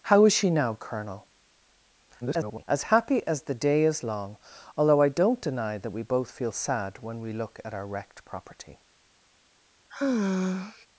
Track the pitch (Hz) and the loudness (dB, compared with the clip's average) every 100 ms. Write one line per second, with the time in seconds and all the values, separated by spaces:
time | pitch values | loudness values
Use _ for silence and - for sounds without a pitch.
0 | - 202 214 - 196 160 123 110 - 113 | 6 8 8 6 2 2 0 -2 -8 -8
1 | 107 98 - _ _ _ _ _ _ _ | -8 -12 -16 _ _ _ _ _ _ _
2 | _ - 120 113 107 110 - 139 - 226 | _ -10 -4 -4 -4 -10 -4 -4 2 2
3 | 226 269 - 151 - 120 143 147 156 151 | 2 -2 0 -4 -4 -2 2 4 2 0
4 | 113 104 101 110 - - - - 151 147 | -6 -6 -8 -14 -20 -20 -12 0 4 6
5 | 143 143 202 247 151 127 110 107 113 98 | 4 4 2 2 -4 -4 -4 -6 -6 -8
6 | 110 127 123 - 120 - - 123 98 - | -2 -2 -2 -6 -6 -4 -4 -4 -4 -10
7 | 113 117 113 110 110 - 110 104 101 101 | -12 -8 -8 -6 -8 -10 -10 -8 -6 -8
8 | - - - 95 - - - 71 _ _ | -10 -20 -14 -14 -14 -20 -20 -20 _ _
9 | _ _ _ _ _ _ _ _ _ - | _ _ _ _ _ _ _ _ _ -4
10 | 277 240 196 185 185 185 196 - _ | -2 0 0 0 0 -4 -8 -16 _